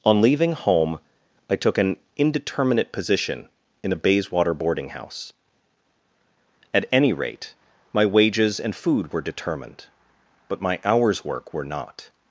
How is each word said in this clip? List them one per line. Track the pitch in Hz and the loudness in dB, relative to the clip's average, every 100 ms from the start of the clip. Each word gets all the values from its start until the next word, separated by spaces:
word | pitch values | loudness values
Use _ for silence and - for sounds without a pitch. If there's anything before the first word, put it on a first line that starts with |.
On | 107 107 | 4 6
leaving | 113 143 165 | 4 4 0
home | 165 - 87 80 80 _ _ _ _ - | 0 2 2 2 -4 _ _ _ _ -4
I | |
took | 98 113 104 | 0 0 2
an | 95 - _ | 0 -2 _
indeterminate | - 147 143 - - 131 117 - | -2 0 0 -6 -2 0 0 -2
position | 123 90 98 - 64 - _ _ _ | -6 -2 -2 -2 -8 -12 _ _ _
in | 98 | -4
a | |
Bayswater | 85 95 98 95 90 85 | 0 2 2 0 0 0
boarding | 78 80 78 69 | 0 -2 -2 -6
house. | 65 - - - _ _ _ _ _ _ _ _ _ _ _ _ _ _ | -14 -14 -16 -18 _ _ _ _ _ _ _ _ _ _ _ _ _ _
At | 101 - | -2 2
any | 131 139 | 2 2
rate, | 76 62 57 - _ _ _ _ | 0 -4 -8 -18 _ _ _ _
my | 107 | 2
wages | 107 104 110 110 107 101 | 4 6 4 4 0 0
and | 107 | -6
food | 98 170 135 78 | -4 -2 -2 -2
were | 85 | -6
determined, | 76 - - 76 60 53 - _ _ _ _ _ _ | -6 -8 -8 -8 -10 -18 -20 _ _ _ _ _ _
but | 87 | -6
my | 92 90 | -4 -2
hours | 101 117 117 92 | 0 2 2 0
work | 76 64 - | -6 -8 -8
were | 78 | -8
not. | 71 73 55 - - _ _ | -6 -8 -10 -16 -20 _ _